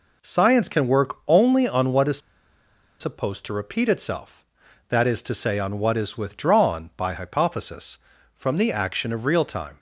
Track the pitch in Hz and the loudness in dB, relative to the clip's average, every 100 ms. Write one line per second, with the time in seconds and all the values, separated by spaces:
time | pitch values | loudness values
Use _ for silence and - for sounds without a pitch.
0 | _ _ - - 208 254 190 160 127 135 | _ _ -4 2 4 4 2 0 4 2
1 | 135 - - 170 247 262 247 127 131 131 | 2 -4 4 6 6 2 2 2 2 2
2 | 139 139 _ _ _ _ _ _ _ _ | 2 -2 _ _ _ _ _ _ _ _
3 | 156 - 107 98 - 104 101 - 240 185 | -10 -6 -6 -6 -6 -8 -6 -2 0 0
4 | - 87 - _ _ _ _ _ _ 120 | -2 -6 -10 _ _ _ _ _ _ 2
5 | 123 113 - 117 113 101 98 101 110 110 | 2 0 -4 -4 -2 -2 -2 -2 0 0
6 | 104 - 101 - 151 214 143 82 82 - | -4 -6 -10 -4 2 2 2 -2 -10 -6
7 | 92 92 90 147 165 113 - 73 - - | -6 -6 -6 -2 -2 -2 -10 -12 -12 -14
8 | _ _ _ _ 131 156 226 110 95 - | _ _ _ _ -2 0 -2 -2 -4 -4
9 | 117 113 123 170 143 98 73 - | -4 -2 0 0 0 -6 -8 -12